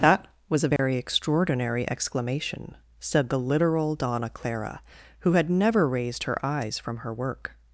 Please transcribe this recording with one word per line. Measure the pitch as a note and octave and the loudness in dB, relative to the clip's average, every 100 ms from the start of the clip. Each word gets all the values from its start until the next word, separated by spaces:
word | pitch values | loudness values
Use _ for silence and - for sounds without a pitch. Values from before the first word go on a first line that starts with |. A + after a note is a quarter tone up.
'That | D3+ G3 - _ _ | 6 4 -2 _ _
was | D3+ | 0
a | D3 | 2
very | C#3+ C3 B2+ | 2 0 -2
extraordinary | - - - D#3 F#3 B2+ A#2+ A#2+ - | -2 -4 0 2 2 0 0 -2 -2
exclamation!' | - - C3+ A#2+ C#3 - - - - _ - | -4 -4 -4 -2 -4 -6 -10 -12 -16 _ -14
said | - D#3 B2 | 0 0 2
the | C3+ | 0
literal | B2+ D3+ E3+ D#3+ D#3 | 2 2 4 2 0
Donna | D#3 B2+ A#2+ A#2 | 0 -2 -2 -4
Clara, | - B2 A2+ G#2+ - - - - - | -6 -4 -4 -6 -10 -16 -20 -20 -2
who | F3+ | 2
had | E3+ D#3+ | 2 4
never | F3+ G#3 A3+ D3 | 2 4 4 2
raised | B2 A#2+ A#2+ | 2 -2 -4
her | - - | -4 -2
eyes | C#3 D3 A2 - | -2 -2 -4 -6
from | - A#2 | -6 -6
her | A#2 | -8
work. | A2+ C3 A#2+ - - _ | -4 -6 -6 -12 -16 _